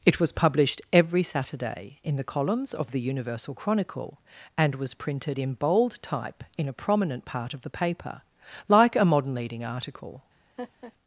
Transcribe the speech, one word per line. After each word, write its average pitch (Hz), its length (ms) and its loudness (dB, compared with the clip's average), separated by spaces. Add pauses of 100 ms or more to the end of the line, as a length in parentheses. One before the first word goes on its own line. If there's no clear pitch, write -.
It - 160 4
was 165 120 2
published 143 500 2 (100)
every 175 300 4
Saturday 123 800 -6
in 147 120 -2
the 135 80 -4
columns 208 500 -2
of 113 160 -4
the 127 120 -4
Universal 123 520 -6
Chronicle - 680 -4 (380)
and 151 180 2
was 135 200 -6
printed 139 420 -6
in 135 160 -2
bold 190 480 2
type - 420 -8 (140)
in 147 100 -2
a 135 60 -6
prominent 185 520 0
part 120 280 -6
of 135 120 -16
the 143 60 -8
paper, - 520 -4 (460)
like 220 280 8
a 196 100 6
modern 139 280 4
leading 117 300 -6
article. 120 600 -10 (840)